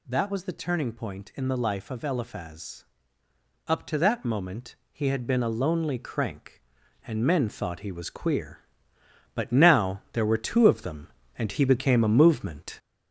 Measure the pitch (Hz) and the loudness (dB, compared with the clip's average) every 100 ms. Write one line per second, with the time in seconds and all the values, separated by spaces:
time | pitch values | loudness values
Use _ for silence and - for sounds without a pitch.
0 | - 127 190 196 185 175 - 175 131 113 | -2 -2 0 -2 -4 -8 -2 -2 -2 -4
1 | 107 95 101 - 131 127 117 101 - 123 | -8 -8 -10 -6 -2 0 0 -2 -6 -8
2 | 147 127 113 95 82 78 - - _ _ | -4 -4 -6 -10 -12 -14 -16 -16 _ _
3 | _ _ _ _ _ _ - 160 - 151 | _ _ _ _ _ _ -4 -4 -2 0
4 | 175 240 120 110 92 104 127 - _ _ | 2 0 -2 -2 -4 -8 -12 -20 _ _
5 | 139 135 120 127 117 113 139 170 160 127 | -2 -2 0 0 0 0 0 0 -2 -4
6 | - - 120 76 - _ _ _ _ _ | -6 -4 -4 -4 -18 _ _ _ _ _
7 | - 110 127 175 110 - 92 87 101 85 | -6 -2 2 2 0 -2 -6 -4 -8 -8
8 | 85 - 170 131 76 73 _ _ _ _ | -10 -6 -2 -2 -4 -18 _ _ _ _
9 | _ _ _ - 110 123 170 131 95 98 | _ _ _ -6 0 6 6 6 2 -4
10 | _ 117 107 110 - 233 220 113 87 76 | _ -2 0 0 0 4 4 4 -6 -10
11 | 76 _ _ - 110 - 131 131 139 123 | -14 _ _ -6 -4 0 2 4 4 4
12 | 110 113 165 147 98 76 - - _ _ | 4 6 6 4 -6 -10 -14 -16 _ _
13 | _ | _